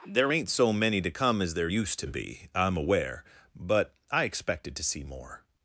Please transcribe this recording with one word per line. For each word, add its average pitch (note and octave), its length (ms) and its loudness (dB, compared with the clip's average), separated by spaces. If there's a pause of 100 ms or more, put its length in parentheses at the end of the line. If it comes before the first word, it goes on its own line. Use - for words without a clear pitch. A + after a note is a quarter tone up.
"There C3 260 4
ain't D#3 160 0
so A#2 240 4
many G#2+ 300 2
to - 80 -2
come A#2 320 2
as E2+ 120 -2
there E2+ 160 0
used G#2 320 -2
to - 80 -6
be, A1 460 -10
I'm F#2 240 2
aware, D2 460 0 (320)
but G2 380 0 (180)
I D3+ 120 0
expected E2 520 -6
to D#2+ 80 -8
see D2 200 -6
more." C2 440 -14 (180)